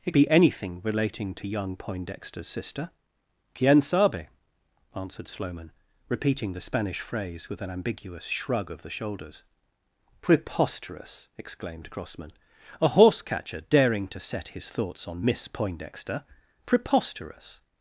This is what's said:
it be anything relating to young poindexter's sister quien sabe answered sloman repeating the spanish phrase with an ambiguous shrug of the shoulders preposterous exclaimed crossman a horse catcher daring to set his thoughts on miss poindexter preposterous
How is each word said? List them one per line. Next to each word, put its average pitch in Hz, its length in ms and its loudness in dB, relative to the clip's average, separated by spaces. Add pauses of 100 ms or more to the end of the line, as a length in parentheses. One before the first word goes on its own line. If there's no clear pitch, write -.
it 175 100 -4
be 143 160 6
anything 123 540 6
relating 107 540 -2
to 101 120 -8
young 98 260 -4
poindexter's 92 720 -8
sister - 440 -8 (640)
quien 139 240 8
sabe 175 460 2 (680)
answered - 320 -8
sloman 85 460 -8 (360)
repeating 123 440 0
the 87 80 -8
spanish 104 400 -2
phrase 90 480 -6
with 101 140 -8
an 95 80 -6
ambiguous 92 560 -6
shrug 101 440 -4
of 78 120 -10
the - 80 -12
shoulders 95 520 -8 (760)
preposterous - 1080 -2 (100)
exclaimed 82 500 -10
crossman - 440 -10 (500)
a 156 60 6
horse 202 340 8
catcher - 400 -6
daring 117 460 4
to - 120 -10
set - 280 -8
his - 200 -12
thoughts - 400 -4
on 87 180 -4
miss 117 220 0
poindexter 95 800 -6 (420)
preposterous - 960 -2 (180)